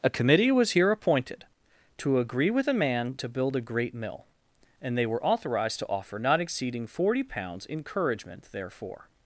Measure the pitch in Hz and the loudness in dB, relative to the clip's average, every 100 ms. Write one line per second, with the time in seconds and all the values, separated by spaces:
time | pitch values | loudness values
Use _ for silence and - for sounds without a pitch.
0 | 131 - 127 160 247 254 233 175 185 214 | 0 2 6 6 6 4 4 4 4 2
1 | - 139 - - - _ _ _ _ - | 2 2 0 -14 -16 _ _ _ _ -4
2 | 143 131 117 123 160 247 269 247 143 120 | 2 2 2 2 2 2 0 2 2 0
3 | 120 127 123 127 131 131 113 117 120 117 | -2 -6 -6 -2 0 -2 -2 -2 -2 -4
4 | 107 - - _ _ _ _ _ 139 120 | -8 -10 -16 _ _ _ _ _ -4 0
5 | 117 113 156 233 - 110 113 - - 98 | 0 0 0 0 0 0 0 -4 -4 -4
6 | - 104 123 160 170 - 127 120 113 - | -4 -4 2 2 0 -4 -4 -4 -8 -2
7 | 190 247 269 - 92 87 - 156 147 202 | 0 0 -4 -8 -8 -10 -8 -10 -6 -2
8 | 160 110 - 92 - 104 90 - 98 - | -2 -2 -8 -16 -10 -10 -10 -10 -12 -12
9 | - _ | -18 _